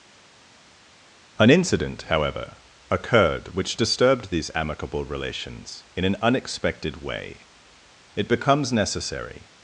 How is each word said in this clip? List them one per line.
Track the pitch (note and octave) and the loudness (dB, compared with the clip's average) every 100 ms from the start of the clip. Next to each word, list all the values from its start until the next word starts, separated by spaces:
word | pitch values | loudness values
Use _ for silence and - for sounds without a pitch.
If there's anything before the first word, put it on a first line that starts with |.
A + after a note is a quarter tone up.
| _ - _ _ _ _ - - _ - - - _ - | _ -20 _ _ _ _ -20 -20 _ -20 -20 -20 _ 4
An | A2 | 8
incident, | E3+ F3 F2 C#2 C2 - | 8 4 0 -2 -6 0
however, | D#2+ C#2+ C2 A#1+ - - _ _ | 0 0 -4 -12 -16 -20 _ _
occurred, | F#2+ - A#2+ E2+ C2 - | -4 4 6 6 2 -6
which | F#2 F2+ | -6 -4
disturbed | - A2+ - B2+ C3 G#2+ | -2 -2 2 4 2 0
these | E2+ D2+ | -4 -4
amicable | D#2+ D#2 D2 D2 D2 | -4 -4 -6 -6 -6
relations | C2+ C#2 C2 - - A1+ G1+ - - - | -6 -6 -6 -8 -12 -14 -16 -18 -12 -2
in | |
an | F#2 G2 | -2 2
unexpected | A2+ B2+ - - F2 - D#2+ C#2+ | 0 0 -4 -4 -4 -4 -8 -8
way. | C#2+ A1 G1+ - - _ _ _ _ _ _ | -10 -10 -10 -16 -20 _ _ _ _ _ _
It | - G2+ | -8 -2
becomes | A#2 C#3+ C#3+ B2+ | 2 4 4 2
necessary | A#2+ F#2+ F2 - C2 A#1+ - - - | 0 0 -2 -6 -8 -10 -16 -20 -20